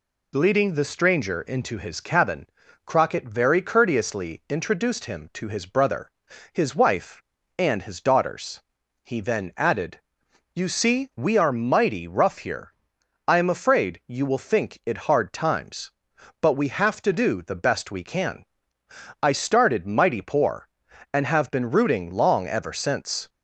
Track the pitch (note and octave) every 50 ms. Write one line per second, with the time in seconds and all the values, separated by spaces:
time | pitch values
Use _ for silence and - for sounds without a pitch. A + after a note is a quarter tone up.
0 | _ _ _ _ _ _ - C3+ D#3 F3+ F#3 G#3 G#3 G3+ E3+ C#3+ D3 - - -
1 | F3 F3+ F#3 D#3 B2+ G2 F2+ E2+ - - C3 C3 - - A#2+ G2 G#2 F2 E2 -
2 | - - D#3 F3 D#3+ G#2 E2 C#2+ - _ _ _ _ _ - _ _ - - D#3+
3 | D#3+ D#3 - E3+ - A#2+ G2+ A#2+ A#2+ C3 E3 F3+ F3+ - - A3+ A#3 G3 D3 A#2
4 | G2+ - - G2+ F2+ E2 D#2+ - _ _ C#3 E3 D#3+ - G#3+ F3 A3+ B3 A#3 -
5 | - - G2+ D#2 D2+ - _ - A2+ G#2+ G#2 G2+ F2+ - _ C3 C#3 C3+ - -
6 | - _ _ _ _ _ - - - - _ - D#3+ B2+ C3 E3+ B3+ E3+ G2+ F2
7 | - - - - _ _ _ _ _ _ _ - F#3 D#3 A#2 G2 - G#2+ F2+ -
8 | _ C3+ C3 B2 G2 D#2 G1+ - - - - - _ _ _ _ _ _ _ _
9 | _ - B2 A2+ G2+ A#2+ A#2 G#2+ F#2+ F2 _ - C#3+ E3+ D3+ G#2 F2 D#2 - -
10 | _ _ _ _ _ _ _ _ _ _ _ F3 F#3 F3 - - - A#3 A#3+ C4
11 | C4+ - _ - A#2+ F#3 A3+ G#3 E3+ D3 B2+ A#2 A#2 B2 D3 G3+ A#3+ F#3 A2 F2
12 | E2+ E2+ F2 A#2 E3 G3 - - - F#2+ D2+ A1+ G1+ - _ _ _ _ _ _
13 | _ _ _ _ _ - E3 F3 F3 F3+ F3 - - B3+ C4+ G#3 A2+ F#2 F2 -
14 | _ - B2 B2+ C#3 C3+ C3+ B2+ - - A3 G#3 C3 G2 - _ _ A#2 A2 -
15 | - - D3+ B2 G#2+ - - - D#3+ D#3+ C3 D#2+ A1+ G1+ - - - - _ _
16 | _ _ _ _ - - _ _ - D#3 C3 C#3 D3 C3+ - - G3 G#3+ G3 -
17 | - G#3 F3 F3+ B3 G3 A2+ F2+ E2+ - G2 F2 - B2+ A#2 - - - G#2 F#2
18 | F2 - - F3+ F#3 C3+ - - - _ _ _ _ _ _ _ _ _ - -
19 | - - - _ - D3 C#3 - - - G#3+ A3+ B3 G3 B2+ G2 E2+ G2 G#2 B2
20 | F3 F#3 B2 G2 - - - D3 C#3 F2+ - - - _ _ _ _ _ - -
21 | - _ - C#3+ C#3 B2 D#3+ D#3 C#3+ - - C3 B2 A#2 B2+ G3+ A#3+ G3+ B2+ F#2+
22 | F2 E2+ F#2 G2+ C3+ F#3 D#3 G#2 F#2 - F#2+ - - - - - - D3 C#3 G#2+
23 | - - - - - _ _ _